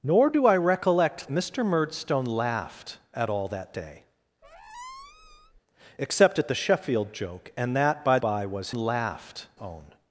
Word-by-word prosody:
Nor 210 - +5
do 300 -4 +2
I 195 - +7
recollect 180 -3 +1
Mister 180 - -2
Murdstone 160 -6 -1
laughed 115 0 -5 0.2
at 115 -2 -2
all 100 -2 -3
that 95 -3 -10
day, - - -12 2.0
except - - +4
at - - -1
the - - -2
Sheffield 120 - 0
joke 90 -4 -10
and 125 +1 -3
that, 150 +1 +1
by 130 -1 +5
by, 105 -4 -2
was 95 -1 -7
laughed 115 0 -5
own. 75 -2 -16
130 Hz, 135 wpm, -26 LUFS, 105-170 Hz, 2.0 s, I